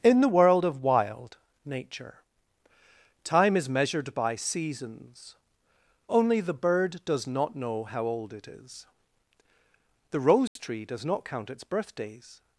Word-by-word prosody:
In 245 +2 +8
the 280 - +6
world 180 -2 +7
of 150 -7 -2
wild 125 -3 0 0.3
Nature, 130 -3 -11 1.0
time 180 +5 +4
is 175 -8 0
measured 140 +2 -1
by 115 -3 -2
seasons 130 - -7 0.8
only 230 -1 +4
the 180 -2 -4
bird 180 +4 0
does 130 -6 -2
not 135 +3 -3
know 115 -4 -6
how 115 +1 -6
old 115 -2 -5
it 105 -2 -15
is 130 -1 -17 1.2
the 150 - -2
rose 220 - +4
tree 110 -3 -9
does 120 +4 -10
not 195 +5 -2
count 125 -5 -9
its 130 - -12
birthdays! 120 - -8
135 Hz, 140 wpm, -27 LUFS, 115-180 Hz, 1.2 s, In